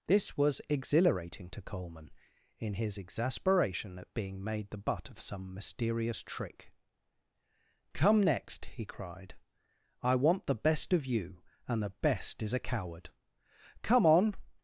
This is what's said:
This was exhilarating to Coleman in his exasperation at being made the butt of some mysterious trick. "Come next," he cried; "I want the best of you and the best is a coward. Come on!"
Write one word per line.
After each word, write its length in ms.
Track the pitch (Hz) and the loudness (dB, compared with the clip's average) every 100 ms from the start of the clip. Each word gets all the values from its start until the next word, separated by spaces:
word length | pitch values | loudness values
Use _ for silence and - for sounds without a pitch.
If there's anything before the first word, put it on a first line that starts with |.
| - | 4
This 280 | 196 - | 2 2
was 260 | - 143 139 - | 2 2 0 -2
exhilarating 800 | 147 - 151 185 95 85 - 87 | -2 4 4 6 2 -4 -10 -10
to 100 | - | -10
Coleman 500 | - 95 90 82 78 - _ _ _ _ | -6 -6 -6 -10 -14 -18 _ _ _ _
in 180 | 110 | -4
his 240 | 101 110 101 | -2 -2 -2
exasperation 1000 | 90 - 123 - 190 190 113 90 101 90 | -4 -2 -2 0 2 4 2 -2 -8 -12
at 160 | - | -8
being 300 | - 98 95 | -6 -4 -6
made 260 | 98 110 104 | -4 -4 -6
the 80 | 101 | -6
butt 320 | 104 107 - | -4 -4 -8
of 100 | 113 | -6
some 340 | - 95 92 | -6 -6 -8
mysterious 680 | 95 - - 113 117 113 113 | -4 -4 -2 -2 0 -2 -4
trick. 500 | - - 98 - - _ _ _ _ _ _ _ _ _ _ _ _ | -6 -8 -8 -10 -20 _ _ _ _ _ _ _ _ _ _ _ _
"Come 280 | - 202 220 | 2 4 6
next," 440 | 190 117 - - - | 4 0 -4 -6 -6
he 200 | - 104 | -6 -8
cried; 500 | - 90 87 92 - _ _ _ _ _ _ | -8 -10 -10 -14 -16 _ _ _ _ _ _
"I 140 | 127 127 | 0 4
want 300 | 143 190 - | 4 2 0
the 100 | 120 | 0
best 380 | 156 151 - | 2 2 2
of 120 | 175 131 | 0 2
you 360 | 117 85 87 - _ - | -2 -2 -12 -20 _ -4
and 140 | 113 | -2
the 100 | 104 | -2
best 500 | - 156 120 - - | 0 0 0 -4 -4
is 120 | 107 | -2
a 120 | 123 - | -2 0
coward. 440 | 117 92 82 - _ _ _ _ _ - - | -2 -4 -10 -14 _ _ _ _ _ -20 -12
Come 240 | - 240 170 | 2 6 8
on!" 300 | 160 214 - - - | 6 6 -2 -10 -18